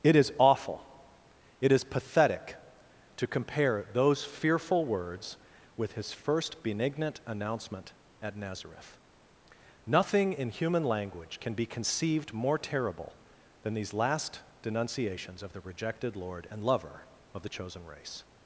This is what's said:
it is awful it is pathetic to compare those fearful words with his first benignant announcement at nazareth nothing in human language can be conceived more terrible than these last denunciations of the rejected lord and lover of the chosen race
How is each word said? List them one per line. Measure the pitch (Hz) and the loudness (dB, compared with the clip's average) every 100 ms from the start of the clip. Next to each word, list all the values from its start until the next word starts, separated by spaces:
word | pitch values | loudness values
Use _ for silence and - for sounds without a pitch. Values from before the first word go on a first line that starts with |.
it | 147 | 8
is | 151 131 - | 8 6 6
awful | 135 131 - - - - - - - - - _ | 6 6 0 -10 -12 -20 -20 -20 -20 -20 -20 _
it | 131 | 4
is | 135 | 4
pathetic | - 135 - 160 139 90 - - - - - - - - | 4 -6 0 4 4 4 -8 -16 -18 -20 -20 -20 -20 -6
to | 123 | -2
compare | 135 117 151 143 104 98 | -2 -2 2 2 2 0
those | 110 139 143 | 4 6 4
fearful | - - 156 160 - 180 | -2 -2 2 2 2 2
words | 151 98 87 90 - - - - - - | 2 -2 -2 -8 -10 -14 -20 -20 -14 -6
with | 110 | -4
his | - - | -4 -10
first | - - 156 160 - | -6 0 0 0 -4
benignant | 113 104 131 143 156 - - | -4 0 -2 0 -6 -6 -8
announcement | 104 104 113 - 95 - - _ _ | -6 -4 -4 -6 -12 -12 -20 _ _
at | 107 | -10
nazareth | 101 101 95 - - - - - - _ _ - - - - | -8 -10 -10 -12 -18 -20 -20 -20 -20 _ _ -20 -20 -20 -16
nothing | - 156 190 202 196 | 2 2 4 2 2
in | 180 123 | 0 -4
human | - 165 175 | -2 0 2
language | 143 107 101 90 82 - | 2 0 -2 -8 -12 -8
can | 120 | -6
be | 107 117 | -2 -4
conceived | - 107 - 165 156 147 | -2 -2 0 0 0 -2
more | 113 127 156 | -4 0 -2
terrible | - 143 117 80 - - - - - _ | -2 -2 -2 -4 -12 -16 -20 -20 -20 _
than | 110 | -4
these | 110 98 | -4 -4
last | 104 120 156 - - - - | 0 0 0 -4 -12 -18 -8
denunciations | 113 110 120 - 110 92 - 90 | -4 -2 -2 -2 -4 -4 -10 -12
of | 98 | -12
the | 98 | -12
rejected | 92 90 113 - 123 | -12 -6 -6 -4 -6
lord | 101 90 90 - | -6 -8 -8 -10
and | 107 | -4
lover | 110 127 - - - - - | 0 0 0 -16 -20 -20 -14
of | 98 | -10
the | - | -8
chosen | - 92 90 | -8 -10 -12
race | 85 73 - - - - | -16 -16 -14 -16 -16 -20